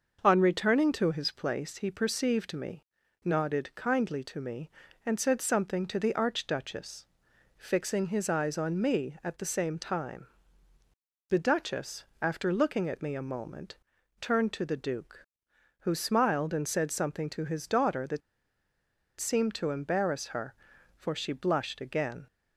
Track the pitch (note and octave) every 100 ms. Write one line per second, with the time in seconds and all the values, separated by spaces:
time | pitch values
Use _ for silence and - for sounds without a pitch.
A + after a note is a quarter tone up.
0 | _ _ G#3 F#3 F#3 F3 G#3+ B3 D#4 -
1 | F3 D3+ D3 - D3 B2 D3 - G3 F#3+
2 | A3 - B3+ A#3 - D3+ C3 E3 _ _
3 | _ _ F3 D#3 D3+ C#3+ C3+ - A#3+ C4
4 | G#3+ C#3+ C3 D3+ B2+ A#2 D#3 - - -
5 | - A3+ C4+ B3+ - A3 F#3+ F#3 F#3 G3
6 | A3 A3+ A#3 A#3 - C#3 - - - -
7 | - _ _ _ _ _ - F#3 - G3+
8 | F#3+ G#3+ F#3+ D#3+ D3+ D3+ D#3+ F3 B3+ G#3
9 | C3 D3+ F3 - F3+ - E3 E3 - F3+
10 | B2+ - - _ _ _ _ _ _ _
11 | _ _ _ F#3 B3 D#4 - B2+ C3+ -
12 | - _ E3 D#3+ F#3 F#3+ D4+ A3 E3+ -
13 | D3+ C#3 C3 B2+ A2 - F#3 - _ _
14 | _ _ - A3+ A3 - E3 D3 C#3 A#2+
15 | - - - _ _ _ _ _ - E3
16 | - A3 B3 D3 D#3 D#3+ D3 F3 D#3 -
17 | D#3 - D3+ - D#3 D#3 - A3+ C4+ C#3
18 | C3+ D3+ _ _ _ _ _ _ _ _
19 | _ - - A3+ A3+ - D#3 C#3+ C#3+ F3+
20 | F#3+ C#3 - A#2+ A#2 _ - - _ _
21 | - D#3 - C#3+ F3+ D#3 - - C3 D#3
22 | C#3 A#2+ C#3 _ _